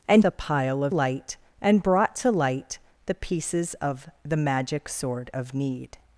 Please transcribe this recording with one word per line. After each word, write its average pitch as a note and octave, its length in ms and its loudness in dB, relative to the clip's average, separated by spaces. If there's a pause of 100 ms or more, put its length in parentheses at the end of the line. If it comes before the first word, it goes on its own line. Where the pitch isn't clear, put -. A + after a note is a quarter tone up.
And G#3 180 6
a F3+ 60 4
pile C#3 520 -2
of C#3+ 120 0
light C3+ 480 -2 (240)
and G#3 220 4
brought F#3+ 340 4
to B3 140 2
light C3+ 480 -2 (260)
the F#3+ 80 -4
pieces E3+ 600 -4
of C#3+ 340 -6 (140)
the D#3 140 -2
magic C#3 500 0
Sword B2 460 -6
of B2+ 200 -6
Need. C3 440 -4 (200)